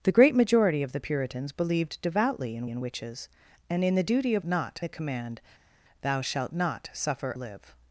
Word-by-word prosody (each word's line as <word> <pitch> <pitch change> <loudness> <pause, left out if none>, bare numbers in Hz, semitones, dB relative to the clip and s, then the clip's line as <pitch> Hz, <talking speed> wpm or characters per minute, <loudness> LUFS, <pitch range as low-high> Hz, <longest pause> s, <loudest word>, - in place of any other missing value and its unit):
The 190 - +4
great 255 +8 +9
majority 225 -10 +5
of 135 -3 -4
the 145 - -2
Puritans 135 -1 -4
believed 170 0 -1
devoutly 175 - 0
in 120 +1 -6
in 120 +2 -6
witches, 120 -1 -8 0.4
and 175 +1 0
in 185 0 +3
the 185 - +4
duty 240 +3 +2
of 200 -5 -1
not 175 0 -2
the 170 - -4
command, 120 -8 -6 0.6
"Thou 135 0 0
shalt 130 +1 -3
not 175 -1 -2
suffer 135 -3 -3
live." 105 - -12
150 Hz, 180 wpm, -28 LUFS, 125-185 Hz, 0.6 s, great